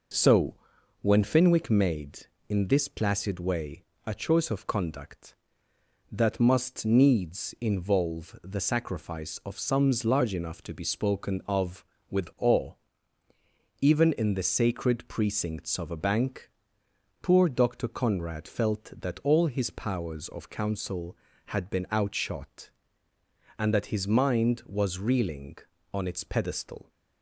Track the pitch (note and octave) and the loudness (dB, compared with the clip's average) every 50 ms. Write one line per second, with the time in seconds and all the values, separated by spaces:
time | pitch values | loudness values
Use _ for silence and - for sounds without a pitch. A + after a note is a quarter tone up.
0 | _ _ - - - D3 A#2+ F#2+ D2+ - - _ _ _ _ _ _ _ _ _ | _ _ -6 2 6 6 6 6 4 0 -6 _ _ _ _ _ _ _ _ _
1 | - G2+ G#2 G#2+ G2+ - - D#3 F3+ F3+ E3+ E3 E3 - A2+ G2+ G2 F2+ E2 D#2 | 2 4 4 4 4 4 4 4 6 6 4 2 2 2 2 2 4 2 0 -4
2 | D2+ D2 - - - _ _ _ _ _ G#2 G2+ G2 F#2 B2+ D3+ - - _ - | -6 -10 -14 -18 -20 _ _ _ _ _ 0 0 2 2 2 0 0 -4 _ -2
3 | G#2+ G2+ G2+ - - G#2 F#2 E2+ F2 F#2 F2+ E2+ D#2 C#2+ C#2+ - _ _ _ _ | -2 -2 -2 -2 -4 -6 -6 -2 -2 -2 -2 -2 -4 -6 -10 -14 _ _ _ _
4 | _ A2 G#2 - - - D#3+ E3 D#3+ - G#2+ - - - - G#2 F#2 D#2+ D2+ C#2+ | _ -8 -8 -6 0 0 0 0 2 -2 -6 -6 -4 -4 -2 -2 -2 -2 -6 -8
5 | D2+ - - _ - - _ _ _ _ _ _ _ _ _ _ _ _ _ _ | -14 -14 -18 _ -20 -20 _ _ _ _ _ _ _ _ _ _ _ _ _ _
6 | _ _ G#2 G2+ A#2 A2 - - A#2+ A#2+ C3 B2+ - - _ - - A2 A2+ B2 | _ _ -2 0 0 0 4 4 4 4 4 4 0 -6 _ -4 0 4 6 6
7 | C#3 C#3+ C3 G#2 F2+ D#2+ E2+ - - - - _ A#2+ A2 G2+ F#2+ F2 G2 G2+ F#2+ | 6 6 6 2 0 -6 -8 -10 -12 -12 -10 _ -2 -2 -2 -2 0 2 2 2
8 | F2 E2 E2 E2 - - - A2 - G2 G2 G2 - - B2 A#2+ A#2+ - F#2+ E2+ | 2 0 -4 -6 -10 -12 -18 -16 -14 -8 -6 -4 -2 -2 -4 -4 -4 -4 -8 -6
9 | - - E2 D#2+ D#2+ - - - _ G2+ G2 - - - C#3 C#3 C#3+ C#3 B2+ G#2+ | -6 -8 -8 -8 -8 -8 -10 -10 _ -12 -10 -8 -4 -2 0 2 4 2 2 2
10 | - A2 B2+ C#3+ C3+ A2 G2 F2 E2+ E2 E2 - _ - E2+ - E2+ - - _ | 2 0 2 2 2 0 -2 -4 -4 -6 -8 -10 _ -12 -10 -8 -6 -8 -6 _
11 | - G2+ G2+ F#2+ - G#2 G2 F#2 - - G2+ G2 F#2+ F2 F#2 - _ _ _ _ | 0 0 0 -2 -2 -4 -4 -4 -2 -2 0 0 0 -2 -6 -12 _ _ _ _
12 | _ _ - G2 F2+ - _ _ A#2 A#2+ A2+ F2 C2+ C#2+ - _ _ _ _ _ | _ _ -2 -2 -2 -4 _ _ 2 4 4 2 2 -4 -14 _ _ _ _ _
13 | _ _ _ _ _ _ _ _ _ _ _ _ _ _ _ _ - C#3+ D#3 D3 | _ _ _ _ _ _ _ _ _ _ _ _ _ _ _ _ 4 4 6 6
14 | E3 E3 - - A2 G#2+ G2 F#2+ - - - - A#2+ A#2+ A#2+ - - B2+ B2 A2 | 4 4 4 2 0 0 0 0 -2 -2 0 2 2 2 2 2 0 0 0 0
15 | - _ - - G#2+ G#2 - - - E2+ D#2+ D#2 - - - - E2+ D#2 E2+ D#2+ | -4 _ -2 0 0 0 0 -2 -4 -4 -6 -6 -6 -6 -6 -6 -4 -6 -6 -2
16 | - G2 G#2 A2+ B2+ C3 C3 - - _ _ _ _ _ _ _ _ _ _ _ | 0 0 0 0 0 -2 -4 -12 -20 _ _ _ _ _ _ _ _ _ _ _
17 | _ _ _ _ - - F3+ F#3 F#3 E3 B2 B2 B2 A#2+ - - - A2+ _ - | _ _ _ _ 0 2 4 4 4 2 4 2 2 2 2 -4 -6 -6 _ 0
18 | B2+ A#2 G2+ F2+ E2+ E2 E2 D#2 - - - - A#2 A2 G#2+ - _ - - - | 0 0 2 0 -2 -4 -6 -8 -10 -10 -4 -2 0 0 0 -2 _ -18 -16 -6
19 | - F#2 F2 - _ C#3+ D3+ E3 E3+ D#3 A#2 C3 A#2+ - - - - A2 F#2+ F2+ | -6 -6 -6 -4 _ 2 2 4 2 0 0 -2 -4 -4 -6 -6 -4 -4 -4 -2
20 | E2+ E2 D#2+ D#2 D2+ - - E2+ - - - - G#2+ G#2+ G#2+ G2+ - - G2 F2+ | -4 -6 -6 -8 -10 -10 -10 -12 -12 -10 -6 -4 -2 -2 -2 -4 -4 -6 -6 -6
21 | E2+ E2+ - _ _ _ _ _ _ - - G#2 F#2 F#2+ - F#2 F2+ - A2 A2 | -6 -8 -12 _ _ _ _ _ _ -6 -4 -4 -4 -2 -4 -4 -2 0 0 0
22 | G#2 G2+ - - - - F2 D2 D2 _ _ - - _ _ _ _ _ _ _ | 0 0 -2 -6 -6 -4 -6 -8 -8 _ _ -20 -20 _ _ _ _ _ _ _
23 | _ _ _ _ _ _ _ _ _ _ - - A2 G#2+ G#2+ G#2 - - A2 G2+ | _ _ _ _ _ _ _ _ _ _ -6 -2 0 2 2 0 0 0 -4 -4
24 | F#2 G2 A2 A#2+ C3+ C#3 B2 A#2 A2+ A#2+ A#2+ A#2+ - - G2 G#2 G2+ F#2+ F2+ F#2 | 0 2 2 2 4 4 2 2 2 2 0 -2 -6 -6 -2 -2 -2 0 -2 -4
25 | G2 A#2 C3 B2+ A2+ F2 D2+ C#2 C#2 C#2 - - - _ _ _ _ _ - G2 | -2 0 2 2 0 -2 -4 -8 -10 -14 -14 -18 -20 _ _ _ _ _ -6 -4
26 | F#2 F#2 F2 - - _ - A#2+ F#2+ F2+ D#2+ - - - - - - _ _ _ | -4 -4 -6 -8 -10 _ -4 -2 -2 -2 -6 -8 -10 -10 -14 -16 -16 _ _ _
27 | _ _ _ _ | _ _ _ _